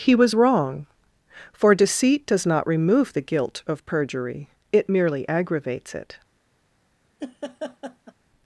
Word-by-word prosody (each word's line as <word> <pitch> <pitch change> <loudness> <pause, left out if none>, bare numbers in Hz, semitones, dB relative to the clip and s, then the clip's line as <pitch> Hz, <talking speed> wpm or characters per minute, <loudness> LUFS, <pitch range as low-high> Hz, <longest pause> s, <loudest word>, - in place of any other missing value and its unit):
He 260 -2 +6
was 240 -2 +4
wrong; 220 - +2 0.7
for 210 -1 +5
deceit 255 +9 +2
does 195 -4 0
not 160 -3 0
remove 175 - +1
the - - -3
guilt 155 +3 -5
of 155 -3 -6
perjury, 140 -2 -6 0.2
it 210 - +3
merely 170 -9 -1
aggravates 160 -6 -5
it. - - -14
170 Hz, 115 wpm, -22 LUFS, 145-220 Hz, 0.7 s, He